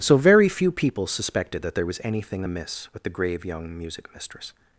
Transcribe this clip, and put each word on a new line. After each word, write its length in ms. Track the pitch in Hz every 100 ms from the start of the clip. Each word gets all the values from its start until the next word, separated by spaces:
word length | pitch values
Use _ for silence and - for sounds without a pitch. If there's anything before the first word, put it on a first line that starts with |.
So, 160 | - 139
very 320 | 156 208 196
few 220 | - 180
people 340 | 170 139 104
suspected 560 | 92 - - 95 90 82
that 140 | 82
there 100 | 98
was 160 | 87 92
anything 400 | 113 110 104 95
amiss 460 | 92 87 80 - -
with 100 | -
the 60 | 98
grave 340 | 87 90 87
young 340 | 92 80 82 85
music 280 | 82 - -
mistress. 400 | - - - - _ _